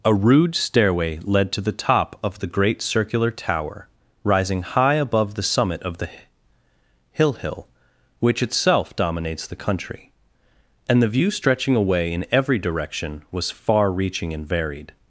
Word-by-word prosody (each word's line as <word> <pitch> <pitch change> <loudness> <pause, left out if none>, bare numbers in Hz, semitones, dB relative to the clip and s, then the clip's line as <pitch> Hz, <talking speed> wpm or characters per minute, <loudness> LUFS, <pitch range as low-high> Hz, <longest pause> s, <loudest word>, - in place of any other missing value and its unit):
A 110 0 +5
rude 140 - +5
stairway 85 - +2
led 100 +1 +1
to - - -2
the 105 +2 -1
top - - 0
of 105 -1 -4
the 95 - -5
great 100 +5 0
circular 115 +1 0
tower, 80 -9 -5 0.4
rising 95 -2 +1
high 130 +8 +3
above 110 -8 0
the 100 - -5
summit 90 -3 +1
of 90 -2 -7
the - - -5 1.0
hill 155 -2 +2
hill, - - -9 0.5
which 120 +1 +2
itself - - +2
dominates 80 -1 -3
the - - -12
country, - - -5 0.8
and 120 0 +6
the 110 -2 +1
view 135 +10 +3
stretching 135 -10 +1
away 90 -6 +1
in 85 +2 -4
every 135 0 +3
direction 80 -4 -5
was 90 -1 -3
far 105 -3 +2
reaching 95 -3 -3
and 75 -1 -9
varied. 75 -4 -4
100 Hz, 155 wpm, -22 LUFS, 85-120 Hz, 1.0 s, and